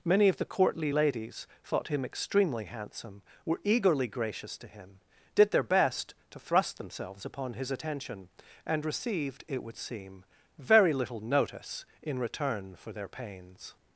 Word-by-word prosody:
Many 195 +4 +6
of 190 - 0
the - - -2
courtly 165 -5 +2
ladies 140 -7 0 0.2
thought - - -2
him 145 -3 -1
extremely 140 - +1
handsome, 105 -2 -10 0.2
were 165 - -1
eagerly 190 - +4
gracious 110 -2 -5
to - - -14
him, 95 -2 -18 0.3
did 210 0 +8
their - - +4
best 185 -9 +2 0.2
to - - -13
thrust - - +2
themselves 95 +1 -9
upon 130 -4 -6
his 135 +3 -5
attention, 130 - -6 0.4
and 155 -1 -1
received, 155 - -3
it 135 -4 -4
would 115 0 -12
seem, 95 -5 -9 0.3
very 185 +3 +8
little 125 -4 -3
notice 140 +6 -1 0.2
in 145 -5 -3
return 115 - -3
for - - -12
their 100 -2 -7
pains. 95 -7 -12
130 Hz, 155 wpm, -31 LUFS, 105-155 Hz, 0.4 s, did